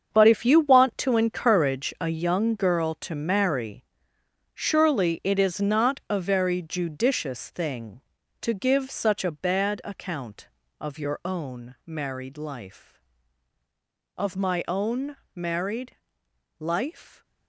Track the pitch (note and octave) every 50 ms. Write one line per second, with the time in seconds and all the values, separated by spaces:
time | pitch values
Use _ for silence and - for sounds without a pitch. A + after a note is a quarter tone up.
0 | _ _ _ A3 G#3+ A3 A3 - - A#3+ C#4+ E4 D4+ C#4 C4 B3+ C4 C4 _ -
1 | - C4 A#3+ A3+ A3+ A3+ - - - B3 G#3+ F#3 D3+ C3+ C3+ C3+ - - - _
2 | E3 E3 E3 D#3+ E3 F3 F3 G3 A3 A3+ A3+ - G3+ F#3 F3 E3+ E3 D#3+ D#3+ _
3 | - - D#3+ D3 D3 E3 F#3+ G#3 G3+ F#3 D3+ B2+ A2+ G#2+ G2+ - _ _ _ _
4 | _ _ _ _ _ _ _ _ _ _ _ - - - - D#4 D#4+ D#4 C#4+ A3
5 | F3+ E3+ E3+ - - F#3+ G3+ F#3+ G3 F#3+ E3+ - G3+ G3+ G#3+ G#3+ A#3 B3+ C#4 -
6 | _ _ G#3+ G3 F3 F#3 G3 F#3+ F#3 F3+ F3+ F3+ E3+ D#3 - F3+ F3 E3 D3+ D3
7 | A3 C4+ C4+ - - C3+ B2+ - - - _ - E3+ D3+ C3+ A#2+ A#2 A2 G2 B2
8 | _ _ _ _ _ _ _ _ - A#3 A3+ F#3+ - B3+ C4+ C#4 C4 C4 - -
9 | - A3 G3+ - - F3+ D3+ _ - F3+ F#3 F#3+ G3 G3+ G#3 G3+ - G#3 G3 -
10 | - - E3+ C#3+ B2+ A2 G2 - - _ _ _ _ _ _ _ D3 D3+ C#3 D#3
11 | D3+ C#3+ D3 - _ F#3 F#3+ F3 D3+ C3 B2+ B2 A#2+ B2 B2+ _ _ - D#3+ D#3
12 | D3 C3+ C3 C3 C3 C3+ C#3 D3 D3+ D3+ C#3 A#2+ G#2 F#2+ - - - _ _ _
13 | _ _ _ _ _ _ _ _ _ _ _ _ _ _ _ _ _ _ _ _
14 | _ _ _ - G3 G3 - F#3 G3 F#3 F3+ F3 - - F3+ G3 G3+ A3 A#3+ B3+
15 | C#4 C#4+ C#4+ _ _ _ _ F3 F3 E3+ E3+ E3+ F#3 G3 G#3+ A#3+ C4 - _ _
16 | _ _ _ _ _ _ _ _ _ _ _ _ D#3 E3 E3+ F3+ B3+ D4+ - -
17 | - - - - _ _ _ _ _